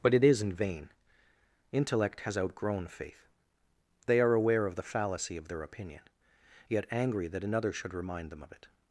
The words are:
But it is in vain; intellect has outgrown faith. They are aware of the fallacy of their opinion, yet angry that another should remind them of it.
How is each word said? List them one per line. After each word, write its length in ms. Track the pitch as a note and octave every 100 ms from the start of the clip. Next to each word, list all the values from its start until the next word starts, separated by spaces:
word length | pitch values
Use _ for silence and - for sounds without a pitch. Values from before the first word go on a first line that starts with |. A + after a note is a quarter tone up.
But 120 | B2
it 100 | B2
is 180 | C#3 B2
in 120 | G#2
vain; 360 | F2+ G2+ D#2+ C#2+ _ _ _ _ _ _ _ _
intellect 500 | C#3+ D3 A#2 G#2 -
has 160 | - G2+
outgrown 500 | F#2 - G#2 G2+ E2+
faith. 400 | - D2 - _ _ _ _ _ _ _ _ -
They 120 | A#2+
are 140 | A#2+
aware 320 | A2+ A2 A2+
of 100 | G2+
the 80 | F2
fallacy 540 | - A2+ G#2 F2+ - E2+
of 100 | D#2+
their 140 | E2+
opinion, 400 | D#2 - F#2 D2+ - _ _ _ _ - _
yet 180 | A2 -
angry 380 | A#2 B2+ G#2 E2+
that 160 | F#2
another 280 | G2+ A2+ G#2+
should 220 | E2+ F#2
remind 360 | F2+ F2+ F2 E2
them 120 | D#2
of 120 | D2
it. 160 | - - _ _